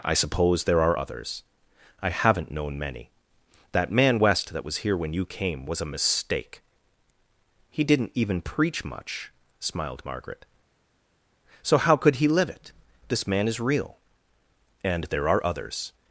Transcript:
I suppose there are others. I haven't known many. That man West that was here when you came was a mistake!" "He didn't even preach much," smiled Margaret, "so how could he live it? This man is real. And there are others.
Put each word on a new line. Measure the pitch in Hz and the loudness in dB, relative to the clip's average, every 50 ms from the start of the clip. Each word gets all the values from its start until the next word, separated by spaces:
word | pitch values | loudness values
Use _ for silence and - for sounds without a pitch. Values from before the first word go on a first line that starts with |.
| - | 0
I | 82 80 | 0 0
suppose | - - 76 - - 87 90 90 85 - | 0 0 -2 2 2 4 4 4 2 2
there | - 87 82 | 2 4 4
are | 80 82 82 | 4 4 2
others. | - 67 - - 58 57 - - - _ _ _ _ _ _ _ _ - - _ _ | 0 -2 -6 -8 -12 -10 -12 -12 -14 _ _ _ _ _ _ _ _ -20 -20 _ _
I | 98 92 | -6 -4
haven't | 85 - - 113 101 90 76 - | -4 2 4 4 4 4 -2 -6
known | - 76 76 73 71 71 | -6 -6 -6 -4 -6 -6
many. | 73 69 64 58 57 _ _ _ _ _ _ _ _ _ _ _ _ _ | -8 -8 -8 -12 -16 _ _ _ _ _ _ _ _ _ _ _ _ _
That | - 92 87 - | 0 0 0 2
man | 95 120 135 135 123 | 2 4 4 4 6
West | 110 107 104 92 - - - 82 | 6 6 6 6 2 -2 -4 -8
that | 73 - | -8 -8
was | 76 82 | -6 -8
here | - - 104 98 | -4 0 0 0
when | 85 82 78 80 | 0 0 -2 -2
you | 90 92 | -4 -4
came | _ - - 98 92 78 69 65 | _ -6 -4 -4 -4 -4 -4 -4
was | 71 82 - | -6 -4 -4
a | 85 | -4
mistake!" | 76 71 - - - - - - _ 90 67 - _ - - _ _ _ _ _ _ _ _ _ _ _ _ _ _ _ _ _ _ _ _ _ _ | -6 -4 -2 -2 -2 -2 -2 -2 _ -4 -4 -4 _ -20 -20 _ _ _ _ _ _ _ _ _ _ _ _ _ _ _ _ _ _ _ _ _ _
"He | _ - 151 | _ -2 4
didn't | 143 147 135 117 - _ | 4 4 2 2 -2 _
even | 123 113 101 95 87 | -2 0 0 0 -2
preach | - - - - 156 170 156 - - | -4 -6 0 0 0 0 0 -6 -8
much," | 73 60 - - - - - - - _ _ _ _ _ _ | -8 -10 -10 -12 -12 -12 -12 -12 -16 _ _ _ _ _ _
smiled | - - - 90 78 69 64 - - | -10 -6 -6 -4 -6 -6 -8 -10 -10
Margaret, | 67 65 64 - - - _ - _ _ _ _ _ _ _ _ _ _ _ _ _ _ _ _ _ _ _ _ _ - _ | -10 -10 -8 -10 -12 -14 _ -16 _ _ _ _ _ _ _ _ _ _ _ _ _ _ _ _ _ _ _ _ _ -20 _
"so | - - 165 139 | 0 2 2 4
how | - 165 156 | 6 4 4
could | 147 - 151 135 | 6 6 4 4
he | 120 151 147 | 4 0 2
live | 156 180 180 123 | 2 2 0 -2
it? | - - - - - - _ _ _ _ _ - | -4 -16 -18 -20 -20 -20 _ _ _ _ _ -4
This | 123 - - | -2 -2 0
man | 104 98 98 101 113 | 0 0 2 2 0
is | 110 110 | -2 -2
real. | 117 127 143 131 - - - _ _ _ _ _ _ _ _ _ _ _ _ _ _ _ _ _ | 0 0 0 0 -2 -6 -12 _ _ _ _ _ _ _ _ _ _ _ _ _ _ _ _ _
And | - 95 87 85 80 | -2 -2 -2 -2 -2
there | - 78 73 71 78 | -2 -2 0 2 2
are | 90 104 - | 2 2 2
others. | 87 85 - 52 55 - - - - _ _ _ _ | 0 -2 -4 -8 -10 -10 -10 -10 -12 _ _ _ _